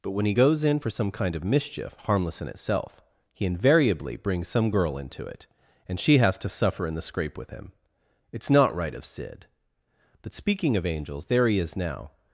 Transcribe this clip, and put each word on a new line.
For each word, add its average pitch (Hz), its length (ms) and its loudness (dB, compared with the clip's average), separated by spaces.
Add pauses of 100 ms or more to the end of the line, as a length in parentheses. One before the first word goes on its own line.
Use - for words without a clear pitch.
But 95 100 -6
when 101 140 0
he 104 80 2
goes 143 340 4
in 147 140 4
for 117 120 -2
some 101 200 -2
kind 90 240 -2
of 78 100 -6
mischief - 560 -2
harmless 92 400 0
in 69 80 -6
itself, - 520 -4 (320)
he - 120 -4
invariably 92 720 2
brings 90 320 -4
some 113 220 2
girl 87 280 0
into 65 280 -10
it, - 220 -14 (400)
and 92 120 -4
she 147 180 6
has 107 220 4
to - 100 -6
suffer 92 380 0
in 80 80 -4
the 80 60 -4
scrape 78 360 -6
with - 140 -12
him. - 220 -14 (580)
It's - 180 -10
not 139 260 6
right 82 200 -4
of 64 100 -12
Sid. - 420 -12 (760)
But 107 100 -10
speaking 190 420 0
of 87 100 0
angels 73 420 -4
there 123 200 2
he 104 120 2
is 87 180 -2
now." 69 340 -6 (220)